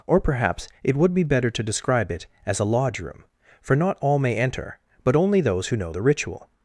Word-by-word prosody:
Or 175 - +5
perhaps 140 -10 -1 0.2
it 135 - +1
would 180 +5 +4
be 185 0 +3
better 130 -6 +1
to 120 - -3
describe 110 -1 0
it 85 - -9 0.2
as 100 0 -2
a 105 - +1
lodge 120 +4 0
room, - - -13 0.4
for 135 - +2
not 180 +7 +1
all 140 +1 +2
may 125 -4 +1
enter, 130 +3 -3 0.2
but 125 +2 +4
only 190 +4 +4
those 90 - 0
who 125 - -2
know 90 -7 -6
the - - -7
ritual. 145 +3 0
130 Hz, 225 wpm, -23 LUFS, 115-150 Hz, 0.4 s, Or